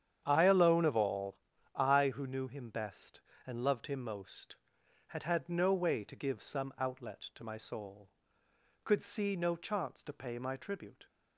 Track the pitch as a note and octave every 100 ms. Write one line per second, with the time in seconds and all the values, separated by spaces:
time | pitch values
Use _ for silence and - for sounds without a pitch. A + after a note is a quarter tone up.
0 | _ _ D#3 D3 F#3 F#3+ E3+ E3+ E3 A2+
1 | G2+ G2+ G2 - _ _ _ - C3+ C#3
2 | C#3+ A#2 C3 C3+ C3 A2 A#2+ A2+ G#2+ -
3 | - - _ - - A#2+ C3 B2 - C#3
4 | A#2+ G#2 F#2+ - - - _ _ _ _
5 | _ D#3 D#3 E3+ C#3+ E3+ F#3 F#3+ F3 C3
6 | G2+ A#2 C#3 A2+ - C#3 C3+ - C3 B2+
7 | A#2 G2+ - - A2+ A2 - A#2 G2+ G#2
8 | G2 _ _ _ _ _ _ _ - G#3
9 | - - G3+ F#3+ F3 E3+ - G#3 C#3+ -
10 | - - B2+ A#2+ C3 C3 - G3 G2+ -
11 | - _ _